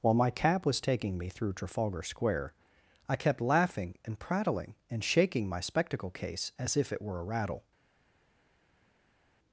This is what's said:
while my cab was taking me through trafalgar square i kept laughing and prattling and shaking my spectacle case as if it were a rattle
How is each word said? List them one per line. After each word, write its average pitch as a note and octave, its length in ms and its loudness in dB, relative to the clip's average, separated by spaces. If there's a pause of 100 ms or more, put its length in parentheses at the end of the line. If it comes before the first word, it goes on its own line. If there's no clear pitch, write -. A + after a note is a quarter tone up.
while A2+ 140 6
my B2 160 4
cab F3 340 2
was C#3 160 2
taking A2 360 0
me F2+ 120 -4
through G2+ 240 -2
trafalgar F#2+ 500 -2
square E2 500 -2 (540)
i C3+ 80 0
kept C3+ 260 0
laughing B2 640 2
and A2 140 -6
prattling F3 560 -2 (140)
and A2+ 140 -4
shaking D#3 460 2
my F2+ 100 -2
spectacle A#2 520 -2
case F2 460 -8
as - 200 -2
if C#3+ 140 0
it G2+ 100 -4
were G2 180 -4
a E2+ 40 -6
rattle G#2+ 420 -2 (1900)